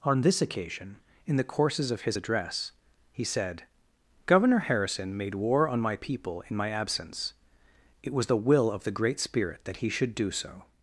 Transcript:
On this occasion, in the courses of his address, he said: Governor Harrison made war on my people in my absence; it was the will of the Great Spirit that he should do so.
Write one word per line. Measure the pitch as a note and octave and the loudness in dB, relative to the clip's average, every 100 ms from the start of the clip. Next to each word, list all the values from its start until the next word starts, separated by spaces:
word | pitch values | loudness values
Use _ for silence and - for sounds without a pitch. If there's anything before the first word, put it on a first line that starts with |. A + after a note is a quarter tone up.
On | C#3+ C3+ | 4 4
this | C#3+ F#3+ | 4 4
occasion, | - - F2 - G2 G2+ _ _ - | -2 -4 -8 -10 -12 -18 _ _ -2
in | |
the | C#3 | 0
courses | B2+ - D3 - C3+ | 0 2 2 0 -4
of | A2+ | -2
his | - | -2
address, | G#2 F2+ A2+ F2 - - _ _ _ _ | -4 -2 -2 -2 -8 -10 _ _ _ _
he | - | -8
said: | A#2 B2 F#2 F2 - _ _ _ _ _ - | -4 -2 -4 -8 -16 _ _ _ _ _ 4
Governor | F#3 B3 A#3+ | 6 8 4
Harrison | - A#2 F#2+ - F#2+ G2 | 2 0 0 -4 -6 -4
made | G2+ | -4
war | G2 G#2+ C3+ D3+ | -2 2 4 4
on | A#2+ | 2
my | A2+ G#2 | 0 -2
people | - B2+ - F2 - | -4 -6 -6 -8 -6
in | |
my | G#2 G#2 | -2 -2
absence; | G#2+ G#2+ - E2+ - - - _ _ _ _ _ _ | -2 -4 -6 -8 -10 -10 -10 _ _ _ _ _ _
it | C3 | -4
was | C3+ A2+ | -2 2
the | A#2 | 2
will | A#2 D3 A2+ | 6 6 4
of | G2+ | 0
the | - | -4
Great | G2 A2+ C#3 | 0 0 0
Spirit | - A#2+ F#2 D#2+ | -2 -2 -2 -4
that | - F#2 | -12 -4
he | A2 | -4
should | - B2+ | -2 -2
do | G#2+ G2+ | 0 -2
so. | - - F#2 - _ | -2 -10 -16 -20 _